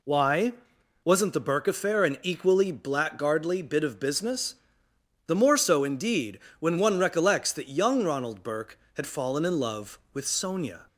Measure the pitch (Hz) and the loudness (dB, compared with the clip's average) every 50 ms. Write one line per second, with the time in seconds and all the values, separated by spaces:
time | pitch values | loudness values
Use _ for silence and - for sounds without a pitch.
0 | _ 139 147 143 139 135 143 165 220 247 240 - _ _ _ _ _ _ _ _ | _ 0 2 2 4 4 2 2 0 -2 -4 -8 _ _ _ _ _ _ _ _
1 | _ 165 185 170 208 185 - 151 113 139 139 143 - 202 - - - 202 214 214 | _ 4 4 4 4 0 -2 -2 -2 0 -2 0 0 -2 -2 -2 -4 -2 2 2
2 | 190 151 139 - - 180 175 - - 185 185 190 196 190 156 110 - 135 139 143 | 2 2 0 -2 -6 -6 -6 0 4 4 4 4 4 0 -2 -8 -6 -2 0 0
3 | 156 156 - 127 147 147 151 160 156 170 180 190 165 123 143 151 156 143 110 98 | 0 -2 -2 -2 0 0 0 0 0 -2 -4 -4 -4 -2 -2 0 0 -2 -4 -4
4 | 139 139 143 143 190 233 262 247 - - - _ _ _ _ _ _ _ _ _ | -4 -2 -2 -2 -4 -4 -4 -4 -6 -8 -8 _ _ _ _ _ _ _ _ _
5 | _ _ _ _ _ - 165 196 240 285 294 277 - - 170 143 139 139 139 127 | _ _ _ _ _ -2 2 4 6 6 6 4 4 4 4 4 4 0 -2 -2
6 | 175 233 233 170 120 104 92 - - - - _ 156 165 170 170 202 220 202 180 | -2 0 0 0 -2 -4 -10 -16 -20 -20 -12 _ 0 0 2 4 2 2 2 2
7 | 185 170 - 170 165 202 196 139 - - - 156 - 135 135 156 196 240 269 262 | 0 0 0 2 2 2 2 2 -2 -4 -6 -6 -10 -6 -2 0 2 2 2 2
8 | 208 165 143 135 123 117 110 95 - 117 110 110 113 - - _ _ _ _ - | 0 0 -2 -2 -4 -6 -8 -10 -8 -8 -6 -6 -8 -10 -16 _ _ _ _ -8
9 | 139 - - 151 131 127 135 147 165 180 180 151 127 113 107 107 104 - - - | -8 -6 -4 -4 -2 -2 0 0 0 0 0 0 -2 -2 -4 -6 -10 -12 -16 -20
10 | _ _ _ 139 135 - - - - 180 190 190 160 110 87 - - _ _ | _ _ _ -6 -4 -4 -4 -2 -2 -4 -4 -4 -4 -6 -8 -12 -20 _ _